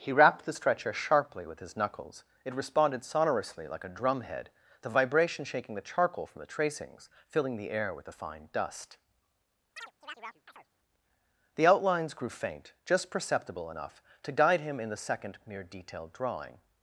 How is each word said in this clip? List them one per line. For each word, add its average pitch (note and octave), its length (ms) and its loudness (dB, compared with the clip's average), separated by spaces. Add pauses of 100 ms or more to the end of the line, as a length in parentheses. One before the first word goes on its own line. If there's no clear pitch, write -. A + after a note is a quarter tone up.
He C#3 100 -4
rapped D3+ 340 8
the D#3+ 80 -4
stretcher A#2 420 0
sharply C3+ 520 2
with D#2+ 140 -12
his F2+ 160 -12
knuckles; - 480 -4 (220)
it B2+ 100 -6
responded C3+ 480 2
sonorously C3 640 0
like D2 160 -10
a F#2+ 60 -10
drumhead, G2+ 600 -4 (320)
the B2 80 -10
vibration C#3+ 540 2
shaking A#2+ 320 -8
the G2 60 -6
charcoal E3 440 0
from - 140 -20
the D2+ 80 -14
tracings, D3 640 -6 (180)
filling C3+ 300 -2
the G#2 120 -8
air G#2 240 -2
with C#2+ 140 -12
a E2 60 -14
fine D#2 420 -12
dust. - 460 -4 (2500)
The D#3+ 140 6
outlines F3 440 4
grew - 180 -8
faint, D#2 420 -8 (120)
just F3+ 280 0
perceptible F2+ 580 -4
enough D#2 340 -12 (200)
to D3 100 -8
guide D#3 300 4
him C#3+ 180 -6
in A2+ 80 -6
the G#2+ 80 -4
second A2 500 -6
mere G2 160 -10
detailed F2+ 520 -12
drawing. D#2 460 -6 (240)